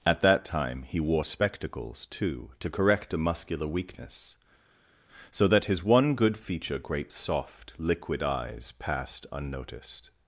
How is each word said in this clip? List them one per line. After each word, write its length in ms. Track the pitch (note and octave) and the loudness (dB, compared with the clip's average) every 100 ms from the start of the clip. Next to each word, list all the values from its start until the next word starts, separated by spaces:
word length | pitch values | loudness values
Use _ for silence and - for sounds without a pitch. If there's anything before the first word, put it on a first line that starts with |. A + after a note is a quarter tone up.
At 180 | - E2 | 2 4
that 260 | F#2+ F#2+ | 6 4
time 380 | - D#2 B1+ B1+ C2 | 2 -2 -2 -6 -4
he 120 | E2+ | -2
wore 260 | D#2 D#2+ | 2 2
spectacles, 800 | D2+ - G2+ - D#2 - A1+ - - | 0 0 -2 -2 -10 -8 -10 -12 -14
too, 440 | - G2 B1+ A#1+ - | -4 -2 -2 -10 -8
to 100 | E2+ | -6
correct 440 | - G2 G2+ - | 2 4 4 0
a 40 | E2+ | 0
muscular 480 | D#2+ E2 - D#2+ D2+ | 0 -2 -4 -4 -2
weakness, 680 | F2 F2+ - - - - - _ _ _ _ _ _ _ - - | -2 -4 -12 -16 -16 -18 -20 _ _ _ _ _ _ _ -20 -6
so 160 | - G2 | 4 6
that 200 | G#2 - | 6 4
his 180 | F#2 | -2
one 300 | F#2 A#2+ C#3+ | 6 6 6
good 220 | B2+ A2 G#2+ | 4 2 2
feature 420 | - E2+ - C#2 | -6 -6 -4 -6
great 340 | - D2 D2 | -4 -6 -4
soft, 600 | - - D2+ - - - - | -8 -2 -2 -4 -18 -20 -6
liquid 460 | D#2+ E2+ - D2 | -2 -2 -2 -2
eyes 500 | D2+ C2 A#1+ A1+ - - | 0 -2 -4 -10 -14 -10
passed 480 | - C#2 - - - | -4 -4 -4 -10 -10
unnoticed. 800 | C#2+ C#2+ C2+ C2+ A#1+ - - - _ | -8 -6 -8 -10 -14 -14 -14 -16 _